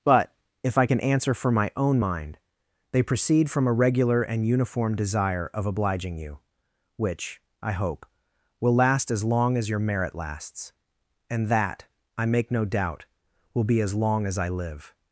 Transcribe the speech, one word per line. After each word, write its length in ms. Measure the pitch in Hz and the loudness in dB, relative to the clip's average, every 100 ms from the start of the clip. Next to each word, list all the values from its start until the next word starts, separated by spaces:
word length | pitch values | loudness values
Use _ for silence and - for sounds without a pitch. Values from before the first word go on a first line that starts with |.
But, 300 | 147 127 90 _ _ _ | 6 4 4 _ _ _
if 140 | 127 131 | 0 2
I 100 | |
can 160 | 127 127 | 4 2
answer 340 | 135 135 - | 2 0 0
for 160 | 123 127 | 0 2
my 200 | 113 104 | 2 0
own 240 | - 139 131 | 0 0 2
mind, 400 | 98 85 76 - _ _ _ _ _ | 0 -4 -8 -14 _ _ _ _ _
they 100 | 131 | -2
proceed 480 | 123 120 - 156 151 | 0 -2 2 2 2
from 180 | 147 127 | 0 2
a 60 | |
regular 480 | 117 127 127 123 120 | 4 2 2 2 2
and 240 | - 113 110 | 0 0 0
uniform 500 | 127 123 120 113 107 | 2 0 -2 -2 -2
desire 540 | 101 107 98 90 85 | 0 0 0 -2 -4
of 120 | - 101 | -4 -4
obliging 540 | 98 101 95 92 80 | 0 -2 -2 -4 -8
you: 200 | 76 73 _ _ _ _ _ - | -10 -14 _ _ _ _ _ -4
which, 440 | 107 85 - - _ _ | -4 -4 -10 -14 _ _
I 80 | 107 | -6
hope, 340 | 92 95 76 - _ _ _ _ _ | -2 -4 -4 -14 _ _ _ _ _
will 160 | 123 120 | 2 4
last 340 | 127 135 - | 4 2 -2
as 140 | 110 | -2
long 340 | 110 117 120 123 | 0 0 0 0
as 120 | 107 | -2
your 100 | 107 | -2
merit 340 | 107 101 87 | -2 -2 -4
lasts; 580 | 82 78 73 - - - _ _ _ _ _ _ | -6 -8 -10 -14 -16 -18 _ _ _ _ _ _
and 180 | 117 107 | -4 0
that, 360 | 113 98 - - _ _ - | 2 0 -6 -18 _ _ -4
I 100 | 113 | 0
make 260 | 120 117 | 0 0
no 120 | 120 | -2
doubt, 420 | 104 101 90 76 - _ _ _ _ 123 | 0 -2 -2 -6 -16 _ _ _ _ -2
will 80 | |
be 180 | 107 113 | 2 2
as 140 | 104 101 | 2 0
long 320 | 110 107 101 | 0 0 -2
as 100 | 95 | -2
I 120 | 87 | -2
live. 440 | 90 87 73 - _ _ | -2 -6 -10 -16 _ _